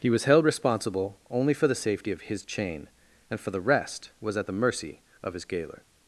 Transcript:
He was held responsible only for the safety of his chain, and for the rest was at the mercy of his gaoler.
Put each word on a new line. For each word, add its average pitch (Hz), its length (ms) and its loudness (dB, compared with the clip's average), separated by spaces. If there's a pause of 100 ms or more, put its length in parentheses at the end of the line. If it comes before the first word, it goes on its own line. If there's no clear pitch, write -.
He 127 80 2
was 117 140 4
held 156 220 8
responsible 101 720 0 (100)
only 131 240 2
for 151 140 4
the 127 80 4
safety 104 360 -2
of 87 100 -6
his 107 200 -6
chain, 85 480 -6 (400)
and 107 100 -6
for - 120 -6
the 95 100 -4
rest 117 480 0 (100)
was 107 160 -4
at 101 140 -2
the 95 60 -6
mercy 104 480 -2 (240)
of 92 100 -6
his 87 100 -10
gaoler. 85 380 -8 (240)